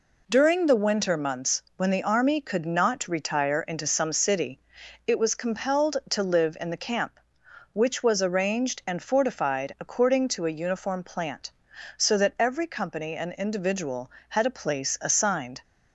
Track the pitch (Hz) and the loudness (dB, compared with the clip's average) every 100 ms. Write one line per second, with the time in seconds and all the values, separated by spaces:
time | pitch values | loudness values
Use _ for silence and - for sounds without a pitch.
0 | _ _ _ 240 302 359 330 233 208 214 | _ _ _ 6 6 4 4 4 4 0
1 | 196 160 143 127 131 - _ - 190 190 | 0 0 0 -2 -4 -4 _ -2 0 0
2 | - 220 262 302 - 190 156 170 190 - | 2 2 2 0 -2 -4 0 2 2 0
3 | - 170 - 151 143 147 - 156 151 - | -4 -4 -2 0 2 0 -2 -6 -4 -2
4 | 160 151 - 196 127 131 _ - - - | -2 0 0 0 -2 -8 _ -20 -20 -8
5 | - 240 220 - 240 220 262 285 302 294 | -2 0 0 0 -4 -4 0 2 2 0
6 | - - 190 175 160 160 170 170 - 233 | -4 -2 2 4 2 -2 -6 -6 -4 -4
7 | 156 _ _ _ - - - 202 254 - | -4 _ _ _ -20 -20 -10 0 0 2
8 | 240 196 185 185 196 226 254 - - 180 | 2 2 2 2 0 0 -2 -4 -6 -6
9 | - 269 262 - 143 135 139 - - - | 0 2 2 0 -2 0 -4 -10 -12 2
10 | 247 262 262 - 165 156 175 185 202 185 | 4 4 2 -2 -2 -2 -4 -2 -4 -6
11 | 175 - 160 120 - _ _ - - - | -6 -6 -6 -8 -14 _ _ -20 -18 -4
12 | - 208 202 - 240 269 339 - 185 160 | 2 4 2 2 0 0 -4 -4 -6 -4
13 | 156 160 170 - 202 214 180 190 151 123 | -6 -6 -6 -4 -4 -2 -2 -2 -4 -6
14 | 127 - _ 214 247 - 160 143 135 - | -8 -18 _ 0 0 0 -2 -2 -4 -4
15 | 156 - 208 175 123 131 _ _ _ | 0 2 2 0 -4 -12 _ _ _